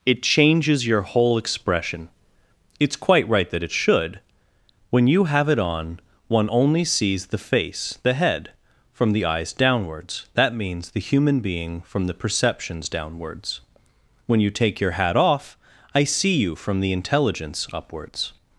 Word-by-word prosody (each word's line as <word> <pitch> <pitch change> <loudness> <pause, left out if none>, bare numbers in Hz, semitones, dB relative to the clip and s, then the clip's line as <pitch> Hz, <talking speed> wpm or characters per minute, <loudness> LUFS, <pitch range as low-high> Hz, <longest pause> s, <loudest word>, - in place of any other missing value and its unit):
"It 125 -1 +2
changes 150 -3 +5
your 110 -3 +2
whole 120 +3 +2
expression. 85 -6 -3 0.7
It's 145 -2 +1
quite 180 - +3
right 100 -6 +2
that 85 - -3
it 85 - -5
should. - - +1 0.7
When 125 0 +4
you 180 +10 +5
have 145 -2 +2
it 155 - +3
on, 85 -1 -4 0.3
one 110 -2 +2
only 145 +9 +3
sees 95 - 0
the - - -4
face - - -3
the 125 0 +2
head - - -1 0.4
from 115 -4 +1
the 105 -2 0
eyes 80 0 -2
downwards 120 -12 -1
that 120 - +3
means 90 -5 -7
the 110 - -4
human 140 +5 +2
being 85 -3 -6
from 90 +3 -4
the 90 - -4
perceptions 80 -1 -2
downwards. 80 0 -8 0.7
When 115 -2 +2
you 105 -1 +3
take 105 -1 -1
your - - 0
hat - - 0
off, - - +2 0.4
I 140 0 +4
see 175 +5 +2
you 85 -10 0
from 100 -2 -4
the 95 -1 0
intelligence 90 - -1
upwards." - - -7
110 Hz, 160 wpm, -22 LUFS, 85-140 Hz, 0.7 s, changes